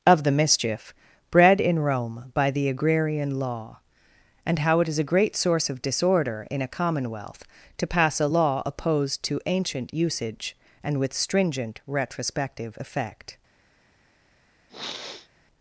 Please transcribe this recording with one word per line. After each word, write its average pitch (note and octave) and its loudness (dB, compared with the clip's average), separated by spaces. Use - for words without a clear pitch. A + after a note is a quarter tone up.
Of E3+ 6
the C#3+ 4
Mischief C#3 0
bred F#3 8
in E3+ 2
Rome C3 -4
by C#3 2
the C#3 0
Agrarian D3+ 0
Law: A#2 -6
and E3 0
how E3 4
it E3+ 4
is D3+ -2
a D3+ 0
great F#3+ 2
source E3+ 0
of C3 -8
disorder C#3 0
in C#3 -2
a B2+ -4
Commonwealth B2+ -4
to F3 -2
pass D#3+ 0
a D3 4
Law D3 2
opposed D3 -2
to C#3+ -4
ancient F3 -2
Usage D3+ -4
and C#3+ -2
with C3+ 0
stringent D3 -2
retrospective B2+ -6
Effect. - -8